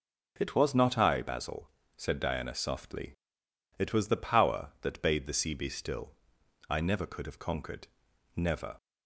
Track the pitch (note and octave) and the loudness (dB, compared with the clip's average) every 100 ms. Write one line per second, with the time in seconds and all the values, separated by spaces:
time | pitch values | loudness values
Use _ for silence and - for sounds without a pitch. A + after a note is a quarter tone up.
0 | _ _ _ - E2+ A#2+ C#3+ B2 B2 A#2+ | _ _ _ -6 0 4 4 6 4 6
1 | G2 C#2 B1+ A#1+ - - - _ _ - | 4 4 -2 -6 -6 -10 -12 _ _ -8
2 | - C#2+ C#2 C2 B1 B1 - C2+ - - | -2 0 0 -2 -4 -4 -4 -4 -6 -8
3 | C#2+ - _ _ _ _ _ - F#2+ A2 | -8 -14 _ _ _ _ _ -4 0 0
4 | G#2 A2+ - A#2 E2 G#1 - _ C#2+ - | 2 -2 4 4 4 2 -8 _ -8 0
5 | E2 D#2 C#2 C#2+ D#2+ C#2+ C#2 - - B1 | 2 2 0 -4 -2 -4 -6 -6 -6 -6
6 | A#1 _ _ _ _ _ - D#2 E2 G2+ | -8 _ _ _ _ _ -4 -2 0 -2
7 | D#2+ - D2 - - D#2+ - - - _ | -4 -6 -10 -6 -4 -4 -6 -12 -14 _
8 | _ _ _ - F2 D#2 - - _ _ | _ _ _ -2 0 0 -6 -12 _ _